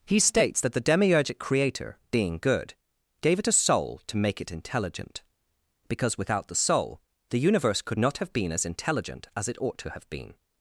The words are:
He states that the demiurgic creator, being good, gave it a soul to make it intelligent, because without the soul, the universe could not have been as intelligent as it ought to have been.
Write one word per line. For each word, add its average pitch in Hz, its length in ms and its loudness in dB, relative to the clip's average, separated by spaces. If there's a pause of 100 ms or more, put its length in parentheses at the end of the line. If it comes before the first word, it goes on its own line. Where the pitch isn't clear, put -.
He 208 140 4
states - 420 2
that 127 140 -2
the 127 80 0
demiurgic 165 580 2
creator, 135 580 -2 (140)
being 92 260 2
good, 113 360 0 (480)
gave 175 180 4
it - 80 -2
a 233 40 2
soul 80 560 2
to 110 100 -6
make 104 240 0
it - 100 -10
intelligent, - 720 -6 (640)
because - 300 -2
without 98 300 -2
the - 80 -14
soul, 113 460 0 (280)
the 123 100 0
universe 143 420 2
could 110 180 -4
not 120 220 2
have - 140 -6
been 92 200 -2
as 82 120 -4
intelligent 85 680 -6
as 107 140 -4
it - 100 -8
ought 123 200 -4
to - 120 -10
have - 180 -16
been. 65 260 -12 (260)